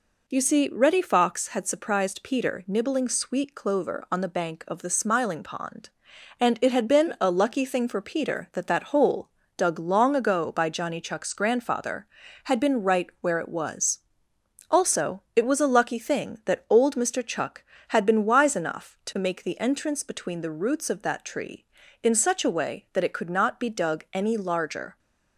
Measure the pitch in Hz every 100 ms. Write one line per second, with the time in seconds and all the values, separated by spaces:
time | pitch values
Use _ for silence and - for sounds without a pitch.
0 | _ _ _ 262 254 294 285 - 240 370
1 | - 180 175 - - 208 - - - 202
2 | 190 - - 254 190 - 185 202 247 262
3 | 247 - - 254 277 - 202 196 143 -
4 | - 180 185 175 165 160 - 170 180 -
5 | 214 214 233 151 - - - - - _
6 | _ - - - 247 233 262 247 220 285
7 | 330 - 185 180 220 269 262 254 240 202
8 | - 320 175 139 175 - - - - 294
9 | 220 120 - _ _ - 175 165 165 196
10 | 254 285 220 180 151 - 160 156 170 165
11 | - 208 - - 208 247 - 127 - -
12 | - - - - - 254 285 254 190 185
13 | - _ 180 170 - 165 139 - - -
14 | _ _ _ _ _ _ - 330 370 -
15 | 147 185 _ - 233 277 285 247 240 233
16 | - 269 151 - - - _ 214 277 262
17 | 240 254 240 - 139 - _ - _ 226
18 | 202 220 208 247 294 185 160 - - _
19 | - 202 185 180 - - 240 277 311 294
20 | - - - 170 165 156 208 302 - 185
21 | 160 143 - - - - _ _ - _
22 | 226 226 359 370 277 165 131 - _ -
23 | 175 - 170 180 220 - 240 220 165 156
24 | - 190 208 226 180 170 156 - - -
25 | _ _ _